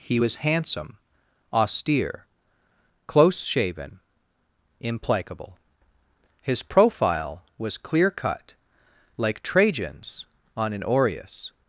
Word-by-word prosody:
He 120 -2 0
was 120 +5 +1
handsome, 160 +1 0 0.6
austere, 115 +6 0 0.8
close 165 +5 +6
shaven, 90 -2 -3 0.8
implacable. 115 -5 -4 0.8
His 130 -2 0
profile 90 - +2
was 110 -2 -3
clear 170 +5 +2
cut, 195 - -6 0.6
like 110 -2 -2
Trajan's 200 +3 0 0.3
on 110 -1 -2
an 100 -2 -7
aureus. 120 -6 0
120 Hz, 85 wpm, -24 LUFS, 110-160 Hz, 0.8 s, close